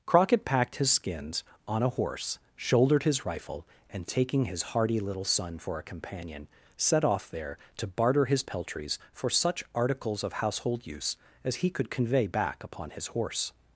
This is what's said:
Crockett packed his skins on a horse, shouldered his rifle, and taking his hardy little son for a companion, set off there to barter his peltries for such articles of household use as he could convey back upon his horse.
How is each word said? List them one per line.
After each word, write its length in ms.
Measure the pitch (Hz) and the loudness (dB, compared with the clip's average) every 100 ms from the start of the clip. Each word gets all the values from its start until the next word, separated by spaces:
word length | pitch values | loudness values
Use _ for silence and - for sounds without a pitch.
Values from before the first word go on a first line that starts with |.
Crockett 380 | - 170 185 233 | 6 6 6 2
packed 340 | - 131 123 - | 4 2 2 2
his 140 | 135 | 2
skins 520 | - 98 87 73 - - - - | 2 0 -6 -6 -8 -10 -18 -4
on 160 | 110 | 0
a 60 | 127 | 0
horse, 500 | 127 85 65 - - _ | 0 -2 -4 -8 -10 _
shouldered 480 | - - 120 135 147 | -10 2 6 6 6
his 240 | 156 139 - | 4 0 -4
rifle, 400 | 82 - 73 - - _ | -6 -6 -10 -10 -20 _
and 160 | 98 85 | -10 -4
taking 380 | - 127 139 107 | 0 2 2 0
his 280 | 85 - | -2 -2
hardy 240 | 120 113 113 | 2 2 2
little 280 | 98 95 95 | -2 -4 -2
son 320 | - 87 82 | -2 -2 -6
for 200 | - 80 | -6 -6
a 60 | |
companion, 640 | - 85 - 92 85 73 73 _ _ - | -6 -12 -10 -10 -8 -10 -14 _ _ -4
set 280 | - 156 | 2 4
off 260 | 151 98 - | 4 0 -2
there 280 | 85 73 - - - | -8 -8 -10 -14 -8
to 100 | |
barter 400 | 101 98 117 143 120 | -6 2 4 4 4
his 160 | 135 | 2
peltries 580 | - 95 82 78 76 - - | 0 -6 -6 -8 -6 -8 -10
for 180 | - 123 | -6 -2
such 340 | - 175 180 - | 2 0 -2 -6
articles 480 | 120 123 135 113 104 | 0 0 0 -2 -2
of 120 | 98 | -4
household 520 | - 110 - 123 120 - | -2 -2 0 -2 -4 -6
use 300 | 73 - - - _ | -6 -6 -8 -16 _
as 140 | 131 - | -4 0
he 140 | 185 | 0
could 200 | - 127 | 0 -2
convey 360 | - 117 131 101 | 0 2 2 2
back 360 | 110 87 - | 0 -2 -4
upon 280 | - - 78 | -12 -8 -8
his 180 | - - | -8 -6
horse. 440 | 117 107 - - _ _ | -4 -4 -4 -8 _ _